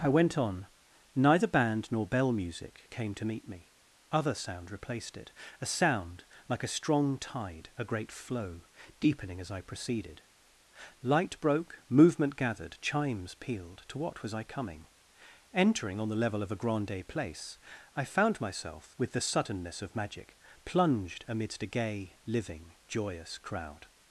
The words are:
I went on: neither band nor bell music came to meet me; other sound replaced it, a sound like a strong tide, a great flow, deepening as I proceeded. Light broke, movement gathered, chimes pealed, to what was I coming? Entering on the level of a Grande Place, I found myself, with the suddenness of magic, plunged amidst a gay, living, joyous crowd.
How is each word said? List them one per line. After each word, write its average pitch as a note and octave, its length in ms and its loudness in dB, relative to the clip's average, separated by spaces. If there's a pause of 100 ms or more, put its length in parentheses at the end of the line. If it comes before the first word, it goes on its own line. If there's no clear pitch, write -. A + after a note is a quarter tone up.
I D3 60 4
went E3 260 6
on: G2 300 0 (480)
neither D3+ 320 8
band A#2 460 2
nor A2 160 2
bell B2+ 240 2
music F2+ 580 -6
came G#2+ 240 -6
to G#2 120 -6
meet A2 220 -4
me; F2+ 240 -14 (400)
other D3+ 220 2
sound F2+ 380 -8
replaced A2 440 -8
it, A2 160 -14 (300)
a C3 60 -6
sound G2 580 0 (240)
like B2 140 -2
a - 140 -6
strong C#3+ 420 2
tide, F#2 580 -8
a A#2+ 80 -4
great A2 260 -4
flow, F#2 500 -6 (380)
deepening F#2+ 400 0
as F#2 120 -10
I F#2+ 100 -6
proceeded. F#2+ 640 -8 (800)
Light D3 360 2
broke, D#3 480 0
movement D3 480 8
gathered, G2 460 -6
chimes B2 540 -2
pealed, F#2+ 540 -8
to C3+ 100 -8
what - 240 -6
was G#2+ 100 -6
I A2 80 -4
coming? F2 460 -8 (680)
Entering F3+ 460 2
on A2 100 -2
the G#2+ 120 0
level G#2+ 200 2
of G2 100 -2
a G#2 80 -4
Grande G#2+ 480 0
Place, - 520 -8 (360)
I C#3 80 -2
found G#3 380 2
myself, E2+ 560 -8
with B2 140 0
the B2 100 0
suddenness G2 600 -2
of F#2+ 120 -10
magic, - 400 -8 (300)
plunged C3+ 640 2
amidst A2 340 -4
a A2 60 -4
gay, G#2 480 -4 (100)
living, F2 480 -4 (140)
joyous F#2+ 500 -4
crowd. D#2 480 -8 (240)